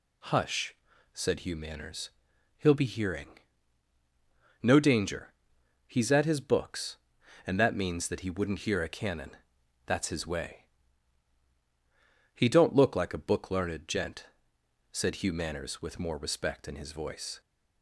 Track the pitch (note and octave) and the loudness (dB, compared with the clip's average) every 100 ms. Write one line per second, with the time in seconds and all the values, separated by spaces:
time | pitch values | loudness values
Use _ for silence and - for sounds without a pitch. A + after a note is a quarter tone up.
0 | _ _ - C3+ - - - _ _ _ | _ _ 0 0 0 -6 -6 _ _ _
1 | _ - - E2 F#2 D#2+ D#2 D#2 D#2+ - | _ -4 -2 -2 -4 -6 -8 -12 -12 -12
2 | - _ _ _ _ _ D3+ C#3+ C3 A2+ | -12 _ _ _ _ _ 4 4 2 0
3 | G2+ D2+ D2 - _ _ _ _ _ _ | -4 -4 -10 -20 _ _ _ _ _ _
4 | _ _ _ _ _ _ A2+ C#3 D3 A#2 | _ _ _ _ _ _ 6 8 8 4
5 | F#2+ - - _ _ _ _ _ _ B2+ | 2 -6 -12 _ _ _ _ _ _ -2
6 | A2+ C#3+ D3 D3 - - - - - - | 4 4 4 -2 2 0 0 -10 -10 -12
7 | _ _ _ - - F#2+ A2+ - F#2 F2 | _ _ _ -12 -4 2 2 2 -2 -2
8 | - F2 F2+ F2 G2+ F#2 - G2 E2 - | -4 -6 -6 -4 -2 -2 -2 -2 -2 -4
9 | G#2+ E2 - - _ _ _ _ - F#2 | -6 -6 -10 -18 _ _ _ _ -4 -4
10 | - D#2+ - E2+ D2+ - _ _ _ _ | -2 -6 -4 -6 -6 -14 _ _ _ _
11 | _ _ _ _ _ _ _ _ _ _ | _ _ _ _ _ _ _ _ _ _
12 | _ _ _ - B2 E3 E3 C3+ C3+ F#2 | _ _ _ 0 6 6 6 6 4 4
13 | F2 D2+ - G2+ - F#2+ F2 D#2+ - G2 | -4 -6 0 0 0 -2 -2 -6 -4 -4
14 | D#2+ - - _ _ _ _ _ _ - | -4 -8 -20 _ _ _ _ _ _ -4
15 | F#2+ - G2 E2 D#2+ D2 C2+ - E2 - | -2 0 -2 -2 -4 -6 -8 -8 -10 -6
16 | F2 D2+ D2 - E2 - - D2+ D2+ E2 | -6 -6 -6 -4 -4 -6 -12 -12 -12 -8
17 | D2 - - - _ _ _ _ | -8 -8 -12 -14 _ _ _ _